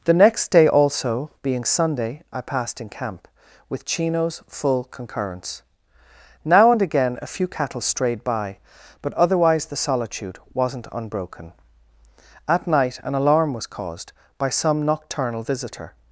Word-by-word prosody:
The 170 - +6
next 210 +5 +6
day 165 -4 +8
also, 145 -2 +2
being 130 -3 -2
Sunday, 145 -1 0
I 130 - -5
passed 125 -2 -4
in 110 - -10
camp, 110 -6 -9 0.4
with - - -7
Chino's 165 0 -1
full 130 -3 -1
concurrence. 105 -8 -8 0.8
Now 200 +9 +8
and 240 -2 +4
again 135 -9 +1
a - - -8
few 185 -1 -3
cattle 140 -7 -5
strayed 120 -4 0
by, 105 -6 -3 0.4
but - - -4
otherwise 170 -3 +4
the 145 - -10
solitude 115 - -3 0.2
wasn't 125 -2 -2
unbroken. 100 -7 -8 1.0
At 170 +4 +2
night 135 -6 +2
an - - -5
alarm 145 +2 +3
was 115 -3 -6
caused 85 -1 -10 0.2
by 135 - 0
some 150 +2 +1
nocturnal 150 -6 -2
visitor. 130 +3 -6
135 Hz, 140 wpm, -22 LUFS, 120-155 Hz, 1.0 s, day